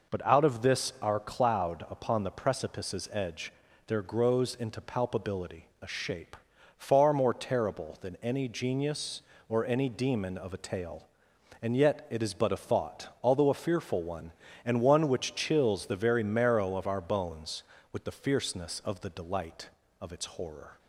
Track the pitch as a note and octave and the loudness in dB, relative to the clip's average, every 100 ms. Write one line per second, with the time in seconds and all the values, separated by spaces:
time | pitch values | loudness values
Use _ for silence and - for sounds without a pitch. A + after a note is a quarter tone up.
0 | _ G2 G#2 C3+ D3+ A#2 B2+ B2+ - - | _ -4 6 6 6 4 4 4 0 -4
1 | G#2+ G#2 - - A#2+ G#2 F2 E2 E2+ G2 | 0 0 -4 2 2 4 0 -4 -10 -10
2 | - A2+ F#2+ - C#3+ B2 A2 - - F#2+ | -2 -2 -2 -2 -2 0 -4 -6 -8 -8
3 | - G#2 F2+ D#2+ - _ _ _ - A2 | -6 -4 -4 -6 -14 _ _ _ -6 -4
4 | F#2 G#2+ A#2+ B2+ B2 - A2+ - - B2 | -2 2 4 4 0 -4 -8 -8 -6 -2
5 | B2 A2+ G2+ G2 F2 D#2+ - _ G2 - | 0 -2 -2 -6 -6 -12 -20 _ -12 -8
6 | - F2 D#2+ - _ _ - _ - C#3 | -6 -8 -10 -20 _ _ -20 _ 4 6
7 | D3 D3 B2+ - - B2+ G#2+ F2 D#2 - | 6 6 2 2 -2 0 0 -2 -12 -10
8 | F#2+ F#2 A#2 C3+ C3 G#2 B2+ C3 D3 D3 | -12 -6 -4 -2 -4 -4 -2 0 -2 -4
9 | - - _ - _ A2+ A2+ B2 C3+ G#2+ | -8 -10 _ -20 _ -2 0 0 0 0
10 | B2+ A#2+ F#2+ F#2 F#2 F#2+ - G2 E2+ D#2 | 0 0 -2 -6 -8 -10 -6 -6 -6 -10
11 | - _ _ _ _ - A#2 B2 D3 - | -16 _ _ _ _ -8 -2 4 4 4
12 | - A2+ A2 F2+ G#2+ F#2 - A2 D#2 - | -6 -4 -4 2 2 2 0 0 0 -10
13 | - - A#2+ C3 C#3+ C3 E3 E3+ - G2 | -18 -2 2 4 4 2 0 -2 0 -4
14 | E2+ E2 D#2+ - - - A#2+ A#2+ B2 D3+ | -4 -8 -12 -18 -20 -8 -2 4 6 6
15 | D#3 B2 - - - D#3 A#2+ F#2+ - G2 | 6 0 -2 -6 0 4 4 0 -2 0
16 | A#2 A#2+ G#2 A2+ B2 A2+ F#2+ F#2+ G2 G2 | 2 2 2 2 4 4 2 -2 -2 -4
17 | E2+ G#2 F2 D#2+ D#2 - - - _ G#2+ | -2 -2 -2 -8 -10 -12 -14 -20 _ -10
18 | - - C#3 C3+ - F#2+ E2+ - - G2+ | -10 -6 0 0 -2 -8 -10 -8 -6 -6
19 | G2 F2+ E2+ F#2+ E2 - - _ _ _ | -8 -10 -6 -4 -6 -14 -20 _ _ _
20 | F#2 F2 - - E2+ D2 - - | -14 -10 -10 -8 -10 -10 -18 -20